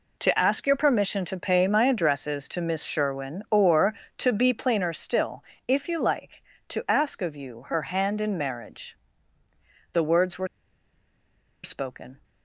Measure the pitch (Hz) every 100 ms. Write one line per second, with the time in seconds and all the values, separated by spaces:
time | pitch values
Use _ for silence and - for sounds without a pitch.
0 | _ _ - - 185 220 - 277 294 233
1 | 196 202 180 185 - 180 190 208 254 233
2 | 160 147 151 143 - 180 170 160 - -
3 | 143 135 135 170 - 208 190 156 196 -
4 | - - 254 208 254 247 262 220 180 160
5 | - 226 120 117 - - - 277 - 339
6 | 208 143 - - _ _ _ - - 226
7 | 302 - 175 147 135 113 131 165 135 185
8 | 196 208 214 185 139 120 104 - - -
9 | _ _ _ _ _ _ _ _ _ 170
10 | 156 170 185 - 185 _ _ _ _ _
11 | _ _ _ _ _ _ - - 131 -
12 | 127 131 _ _